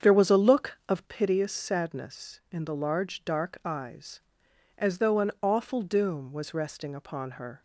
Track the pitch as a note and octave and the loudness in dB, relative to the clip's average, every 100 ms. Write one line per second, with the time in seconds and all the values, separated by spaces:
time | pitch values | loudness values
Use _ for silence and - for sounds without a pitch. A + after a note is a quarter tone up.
0 | G#3 G3 F#3+ G3 G#3 C4+ - - - F#3+ | 8 8 8 6 8 6 2 -14 -4 -4
1 | _ - G3 F#3 G3+ - - F#3 E3 C3+ | _ -4 0 0 0 -6 -2 -2 -2 -6
2 | - - - - _ E3+ D#3 D3 D3 D#3+ | -12 -16 -20 -20 _ -8 -6 -4 -2 -2
3 | F#3+ - - D#3 F3+ - F3 D3+ B2+ C#3+ | -4 -6 -4 -2 -4 -6 -8 -8 -8 -14
4 | - - _ _ _ _ _ _ G3+ F3+ | -18 -20 _ _ _ _ _ _ -4 0
5 | A3 G#3+ G3+ - G3 A3 - B3+ F3+ G3+ | 2 2 0 -2 0 0 0 -6 0 0
6 | G3+ D3+ C3 D3 D3+ D#3+ D3+ - D3 C#3+ | 0 -4 -8 -10 -6 -4 -6 -8 -10 -10
7 | - C#3+ C3 B2+ B2 B2 | -10 -8 -8 -10 -12 -10